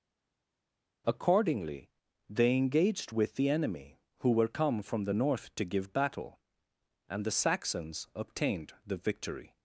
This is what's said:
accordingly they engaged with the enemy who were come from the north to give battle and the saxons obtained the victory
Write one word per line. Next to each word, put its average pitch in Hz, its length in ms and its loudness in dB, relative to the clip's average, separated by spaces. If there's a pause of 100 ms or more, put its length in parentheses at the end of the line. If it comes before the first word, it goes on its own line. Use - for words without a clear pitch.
(1080)
accordingly 117 800 0 (380)
they 120 300 4
engaged 147 560 2
with 110 240 0
the 139 140 2
enemy 107 480 -2 (220)
who 127 120 2
were 113 160 4
come 135 340 0
from 107 220 -4
the 98 100 0
north 123 440 0
to 104 100 -2
give 95 300 -4
battle 135 440 -4 (720)
and 101 160 -4
the 107 60 0
saxons 92 840 -4
obtained 104 600 -4 (100)
the 98 140 -4
victory - 640 -6